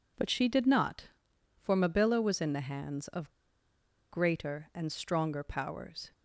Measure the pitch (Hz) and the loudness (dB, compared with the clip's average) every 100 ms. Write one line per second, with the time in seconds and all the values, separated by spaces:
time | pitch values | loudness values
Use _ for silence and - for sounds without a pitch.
0 | _ - - - 247 262 254 269 143 - | _ -4 -4 2 2 4 4 4 2 -4
1 | - _ _ _ _ _ - 190 180 180 | -20 _ _ _ _ _ 0 2 4 4
2 | 220 233 214 185 156 143 135 139 143 143 | 4 4 2 0 0 -2 -4 -6 -6 -8
3 | - - 147 _ _ _ _ _ _ _ | -6 -8 -10 _ _ _ _ _ _ _
4 | _ 170 170 165 147 147 151 180 160 - | _ 0 0 2 -4 -8 -10 -6 -6 -6
5 | - 165 160 147 147 - 135 - - 165 | -2 0 0 -4 -6 -6 -6 -8 -12 -14
6 | - _ | -16 _